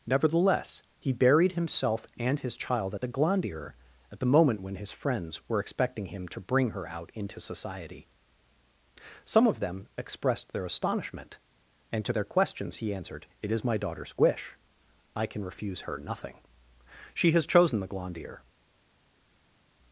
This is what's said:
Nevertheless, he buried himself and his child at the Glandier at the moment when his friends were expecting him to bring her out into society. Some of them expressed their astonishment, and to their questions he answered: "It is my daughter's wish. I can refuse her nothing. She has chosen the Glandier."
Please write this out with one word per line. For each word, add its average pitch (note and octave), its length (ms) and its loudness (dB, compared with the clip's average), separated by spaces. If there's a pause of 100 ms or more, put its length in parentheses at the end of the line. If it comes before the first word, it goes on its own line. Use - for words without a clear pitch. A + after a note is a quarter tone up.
Nevertheless, D#3 760 2 (180)
he C3 140 0
buried D3+ 400 6
himself D3+ 540 0 (100)
and B2+ 220 0
his B2 160 -2
child G#2 400 -2
at G#2 80 -4
the B2 80 -2
Glandier B2+ 680 0 (360)
at - 100 -12
the B2+ 60 2
moment C3 340 6
when F#2+ 160 -6
his G2+ 160 -8
friends G2+ 560 -4
were A2 100 2
expecting G2+ 480 -2
him F#2 220 -8
to - 120 -10
bring B2+ 300 2
her F#2+ 160 -6
out E2+ 260 -10
into G#2+ 280 -8
society. F2+ 640 -6 (1160)
Some B3 220 6
of B2+ 120 2
them F#2+ 280 -6 (100)
expressed - 560 -2
their F#2+ 120 -2
astonishment, - 760 -4 (520)
and A2 140 -2
to A#2+ 80 -2
their G#2 120 0
questions - 520 -2
he G#2+ 160 -4
answered: E2+ 340 -8 (160)
"It G2+ 80 -4
is A2+ 140 0
my A#2 120 0
daughter's E2 400 -6
wish. - 400 2 (600)
I A2 100 0
can G#2 180 -6
refuse F#2 360 -6
her D2 180 -6
nothing. D2 400 -8 (720)
She E3 200 4
has D#3+ 140 4
chosen E3+ 340 6
the F#2 80 -6
Glandier." F2+ 540 -8 (1500)